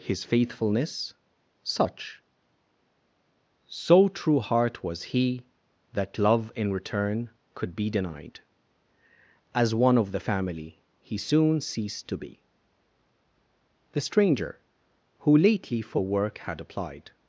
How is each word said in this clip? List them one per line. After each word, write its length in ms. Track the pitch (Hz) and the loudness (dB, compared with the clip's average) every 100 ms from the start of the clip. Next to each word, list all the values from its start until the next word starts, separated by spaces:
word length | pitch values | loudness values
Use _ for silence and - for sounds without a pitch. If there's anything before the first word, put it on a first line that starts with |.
His 200 | - 98 | -4 -6
faithfulness 880 | - 120 120 - 110 107 147 - - _ _ _ _ _ | 0 0 0 -2 0 0 -2 -8 -12 _ _ _ _ _
such, 600 | - - - - - - _ _ _ _ _ _ _ _ _ _ _ _ _ _ _ | -10 -2 -2 -2 -18 -18 _ _ _ _ _ _ _ _ _ _ _ _ _ _ _
so 400 | - - 175 196 | -14 6 6 6
true 320 | 190 156 143 | 2 0 0
heart 440 | - 117 120 - | 2 0 0 -2
was 200 | 87 85 - | -8 -8 -2
he, 320 | 127 127 127 _ _ _ _ _ | 0 0 -2 _ _ _ _ _
That 240 | 101 98 - | -6 -4 0
love 340 | 104 117 110 | 2 2 0
in 180 | - 104 | -4 -2
return 560 | 95 - 104 101 107 117 _ _ | -2 -4 -2 -2 -2 -6 _ _
could 220 | - 95 | -8 -8
be 160 | 92 107 | -4 -2
denied; 480 | 104 92 76 78 - _ _ _ _ _ _ _ _ _ _ _ | -2 -4 -8 -14 -18 _ _ _ _ _ _ _ _ _ _ _
As 220 | 123 117 | 0 0
one 240 | 110 127 123 | 4 4 4
of 120 | 98 | 2
the 80 | 95 | -4
family 640 | - 98 92 80 78 _ _ _ | -2 -2 -2 -6 -10 _ _ _
he 160 | _ 104 | _ -8
soon 420 | - 156 156 156 | 0 2 2 0
ceased 480 | - - 104 - - | -4 -6 -6 -10 -8
to 80 | 87 | -8
be 240 | 80 - _ _ _ _ _ _ _ _ _ _ _ _ _ _ _ | -8 -16 _ _ _ _ _ _ _ _ _ _ _ _ _ _ _
The 80 | 147 | -6
stranger, 640 | - - 202 123 80 - _ _ _ _ _ _ | -2 2 2 2 -2 -10 _ _ _ _ _ _
who 160 | 147 151 | 4 6
lately 460 | 196 208 - 117 | 6 2 -2 -6
for 240 | 107 107 95 | -2 -2 0
work 320 | 101 104 - | 0 0 -4
had 220 | - 80 | -10 -10
applied. 500 | 80 - 85 71 - _ | -10 -8 -8 -10 -20 _